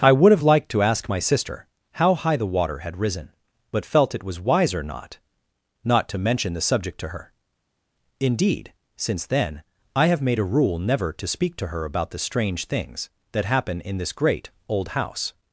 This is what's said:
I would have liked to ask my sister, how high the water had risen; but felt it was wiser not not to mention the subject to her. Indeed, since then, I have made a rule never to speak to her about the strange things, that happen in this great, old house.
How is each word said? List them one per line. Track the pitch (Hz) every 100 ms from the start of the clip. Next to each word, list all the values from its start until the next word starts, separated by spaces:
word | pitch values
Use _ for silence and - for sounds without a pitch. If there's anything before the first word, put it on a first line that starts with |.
I | 135
would | 135 190
have | 202
liked | 147 151 -
to | 107
ask | 104 113 -
my | 95
sister, | - 139 - - - _ _
how | - 170
high | 175 160 147
the | 101
water | 90 85 71
had | 85 87
risen; | 107 87 69 _ _ _ _
but | 110
felt | - 156 135
it | 101
was | 95 87
wiser | 95 170 170 90
not | 73 67 - - _ _ _ _ _ _
not | 117 117 -
to | 92
mention | 104 123 95
the | 85
subject | - 120 90 -
to | 80
her. | 87 - _ _ _ _ _ _ _ _ _
Indeed, | 135 117 196 107 - _ _
since | _ - 95 -
then, | 143 92 76 _ _ _ 135
I | 165
have | 170
made | 131 113
a | 95
rule | 127 120 85
never | 95 131 87
to | - 87
speak | - 175 -
to | 82
her | 85
about | 78 85 82
the | 85
strange | - 127 104 87 -
things, | 135 80 - - _ _
that | 110 101
happen | 131 - 87
in | 92 98
this | 87
great, | - 147 78 - _ -
old | 104 90
house. | 139 - - - _ _